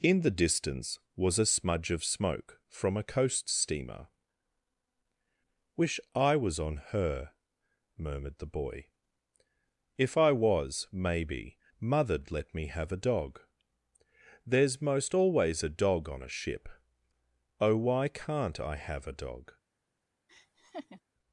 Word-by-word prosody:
In 185 +3 +6
the 155 - +4
distance 85 - +1 0.2
was 90 -1 +2
a 110 - +4
smudge 85 -5 +2
of 85 -2 -2
smoke - - -2
from 95 - -2
a 105 - -2
coast 130 +3 +1
steamer. 70 -5 -1 1.7
"Wish 170 -4 +2 0.2
I 140 +3 +5
was 95 - 0
on 75 -1 -4
her!" 70 - -3 0.7
murmured 70 -3 -8
the - - -10
boy. - - -7 1.1
"If 130 +1 +2
I 160 -2 +8
was 110 - +2
maybe 85 -4 -4 0.2
mother'd 125 - +1
let - - -6
me 80 -1 -5
have 80 +5 -6
a 95 - -7
dog. 115 - -1 1.0
There's 130 +1 +4
most 140 +3 0
always 155 - +4
a 75 -1 -4
dog 90 -5 +2
on 65 -2 -9
a 65 - -13
ship. - - -6 0.9
Oh, 105 +1 +5
why 125 +4 +2
can't 145 - -4
I 75 - -5
have 70 - -9
a - - -10
dog?" 65 0 -11
95 Hz, 125 wpm, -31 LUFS, -, 1.7 s, I